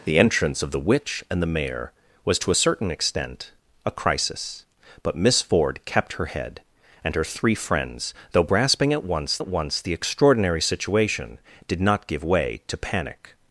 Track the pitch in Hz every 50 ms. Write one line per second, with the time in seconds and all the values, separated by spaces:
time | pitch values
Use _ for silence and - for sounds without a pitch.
0 | - - 78 80 107 233 - - - 76 67 - - 71 69 71 71 90 123 147
1 | - - - - - _ 92 90 85 82 82 78 71 65 62 60 62 - _ _
2 | _ _ _ _ _ - 90 - - - 87 - - 165 165 - 113 90 76 -
3 | - - - 87 67 62 64 - - - _ _ _ _ _ _ _ - - -
4 | - 92 73 - - - - - - - - - - _ _ _ _ - - -
5 | _ 85 - 85 90 120 127 - - - - 85 76 67 69 - _ - - 110
6 | - - - - 87 - - 73 60 60 - - _ _ _ _ _ _ - -
7 | - 80 78 82 78 - - - - 113 110 - - - 92 78 67 62 60 60
8 | - - - - - _ - 90 85 - 98 101 123 135 - - 143 143 147 147
9 | - 90 87 78 73 - - - - 95 92 82 78 73 - - - 92 85 -
10 | - - - - 143 143 135 113 98 90 85 80 - - 90 - - - 95 107
11 | 110 107 - - 60 57 55 - _ - - - - - 98 82 92 101 104 101
12 | - - 80 71 73 80 92 87 69 60 58 - _ - - - - - - 95
13 | 82 - - _ - - - _ _ _